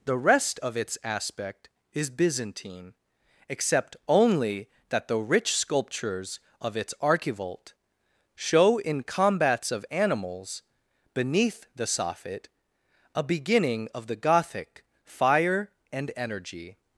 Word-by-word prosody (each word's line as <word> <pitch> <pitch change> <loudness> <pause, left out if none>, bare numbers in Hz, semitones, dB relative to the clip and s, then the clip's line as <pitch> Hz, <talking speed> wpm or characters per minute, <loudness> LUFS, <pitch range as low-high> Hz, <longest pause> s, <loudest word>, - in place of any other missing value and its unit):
The 130 -2 0
rest 275 - +5
of 125 -2 -5
its 115 - -3
aspect 100 -2 -6 0.2
is 150 -1 -2
Byzantine, 110 - -3 0.5
except - - 0
only 140 - +4 0.2
that - - -2
the 115 - 0
rich 110 -1 +2
sculptures 95 0 -2 0.2
of 115 -2 -5
its 110 - -4
archivolt 140 - -1 0.6
show 185 +8 +5
in 155 - -3
combats 185 -6 +2
of 100 - -5
animals, 100 - -2 0.5
beneath 175 - 0
the - - -5
soffit, 465 -3 -3 0.7
a 155 - -1
beginning 145 - +1
of 120 -2 -10
the 115 - -4
Gothic 165 +9 0 0.2
fire 175 +10 +2 0.2
and 135 +2 -6
energy. 95 -7 -8
130 Hz, 115 wpm, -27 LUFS, 105-170 Hz, 0.7 s, rest